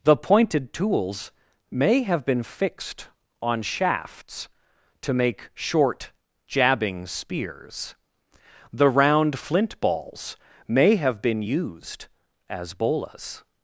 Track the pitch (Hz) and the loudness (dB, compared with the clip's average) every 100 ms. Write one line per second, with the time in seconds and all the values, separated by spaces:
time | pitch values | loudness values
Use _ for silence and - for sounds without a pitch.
0 | 156 147 - 208 226 147 127 - 214 156 | 6 4 6 4 4 0 -4 -6 -2 0
1 | 92 101 - _ _ _ _ 127 147 262 | -2 -6 -12 _ _ _ _ 0 2 2
2 | 220 170 131 123 117 - 196 - - - | 2 -2 0 -2 -2 -4 -4 -4 -14 -14
3 | - _ _ _ 117 117 - - 185 101 | -20 _ _ _ -2 -2 -2 -2 -2 -2
4 | 76 - - - - _ _ _ _ _ | -6 -20 -16 -14 -14 _ _ _ _ _
5 | - 127 123 - - - - 160 135 - | -4 0 0 -2 -16 -12 -2 2 2 0
6 | - _ _ _ _ 135 127 127 104 92 | -14 _ _ _ _ 2 2 2 -2 -4
7 | 87 - - 180 95 71 69 - - - | -8 -10 -8 -6 -6 -10 -16 -12 -12 -14
8 | _ _ _ _ _ - - 117 143 127 | _ _ _ _ _ -20 -16 2 4 6
9 | 143 151 156 139 - 175 214 - 98 80 | 6 4 2 -2 -2 0 0 0 0 0
10 | 71 - - - _ - - 120 170 214 | -6 -14 -14 -16 _ -20 -2 4 4 4
11 | 143 107 123 110 104 147 147 82 - - | 0 0 -2 -2 -2 -4 -4 -10 -16 -16
12 | - _ _ _ _ 92 87 87 113 151 | -18 _ _ _ _ -10 -10 -4 -2 -2
13 | 92 - - - _ _ | -6 -12 -16 -16 _ _